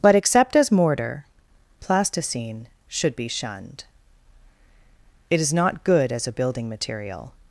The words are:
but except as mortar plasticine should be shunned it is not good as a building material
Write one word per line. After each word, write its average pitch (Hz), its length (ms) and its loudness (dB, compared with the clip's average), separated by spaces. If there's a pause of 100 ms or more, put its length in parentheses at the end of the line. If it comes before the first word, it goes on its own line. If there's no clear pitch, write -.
but 202 140 8
except 247 400 4
as 294 160 6
mortar 143 540 0 (540)
plasticine 120 880 -4 (200)
should - 280 -2
be 120 120 -6
shunned 98 560 -10 (1500)
it 170 100 2
is 151 140 -2
not 175 300 0
good 147 280 4
as 120 140 -4
a 123 60 -6
building 127 360 -4
material 104 680 -10 (160)